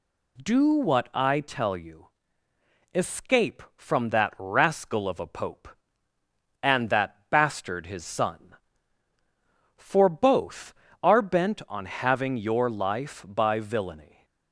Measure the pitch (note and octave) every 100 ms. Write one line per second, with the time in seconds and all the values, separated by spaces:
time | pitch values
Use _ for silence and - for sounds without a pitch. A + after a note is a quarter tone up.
0 | _ _ _ - C3+ B3 D4 D4+ A3+ B2+
1 | - - C3 D3 C#3 - A2 F2+ E2 D#2+
2 | - _ _ _ _ _ _ _ _ -
3 | F3 - - B3+ E3 - - _ - D3
4 | A#2 A2 G#2 - F#2+ A2+ D#3+ D#3 - A2
5 | G2 F2+ E2 - F#2 - - - _ _
6 | _ _ _ _ _ _ C#3 C3 A2+ A2
7 | G2 _ _ D3+ D3+ - - F2+ E2+ F#2+
8 | - - A2 E2 - - _ _ _ _
9 | _ _ _ _ _ _ _ _ - G3
10 | F#3+ D#3 C4 B3 - - - _ _ _
11 | E3+ A3 G3 F3+ F#3 G#3+ - G2+ F#2 -
12 | B2 C3 C3+ B2+ G#2 A2+ B2 G#2 G2 A2
13 | C#3+ - F2+ G2+ G#2+ A2 G#2+ A2+ F#2 D#2
14 | D2+ _ _ _ _